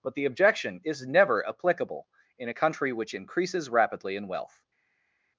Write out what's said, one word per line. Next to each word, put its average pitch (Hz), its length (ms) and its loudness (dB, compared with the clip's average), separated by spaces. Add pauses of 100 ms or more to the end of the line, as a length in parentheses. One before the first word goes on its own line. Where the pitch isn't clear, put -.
But 127 120 -6
the 143 100 -2
objection 131 580 2
is 139 240 -6
never 135 400 4
applicable 110 600 -2 (320)
in 120 100 -6
a 120 40 -6
country 151 420 0
which 110 220 -4
increases 165 540 -4
rapidly 104 460 2
in 101 120 -8
wealth. - 380 -10 (720)